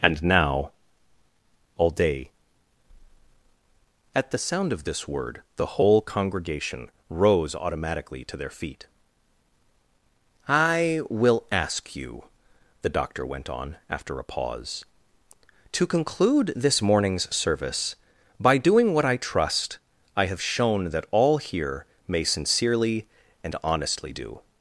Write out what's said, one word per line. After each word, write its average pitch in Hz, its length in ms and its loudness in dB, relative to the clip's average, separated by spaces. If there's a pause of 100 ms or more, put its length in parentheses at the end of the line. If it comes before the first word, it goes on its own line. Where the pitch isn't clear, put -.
And 80 220 4
now' 73 480 4 (1040)
all 85 140 4
day 73 400 -2 (1800)
(at - 160 -2
the 151 60 -4
sound 180 360 -4
of 76 120 -6
this - 220 -6
word 69 360 -8 (140)
the - 80 -2
whole 104 360 6
congregation 85 880 -4 (200)
rose 85 460 2
automatically 78 680 -6
to - 120 -12
their 69 120 -8
feet),' - 380 -12 (1600)
I 160 600 2
will 117 420 4
ask - 440 -2
you,' 62 300 -10 (560)
the - 80 -2
Doctor 67 360 -4
went 67 240 -8
on 69 280 -8 (120)
after - 300 -6
a - 40 -10
pause,' - 640 -8 (880)
to - 120 2
conclude 185 680 2
this 139 260 2
morning's 101 540 4
service - 600 -2 (440)
by 127 180 4
doing 208 360 4
what 151 120 2
I 127 120 2
trust - 640 -2 (360)
I 98 100 4
have 90 160 -4
shown 104 500 0
that 78 200 -2
all 135 260 4
here 73 480 -6 (220)
may 82 160 0
sincerely 113 840 0 (360)
and 82 200 -6
honestly 78 500 -2
do. 60 300 -12 (200)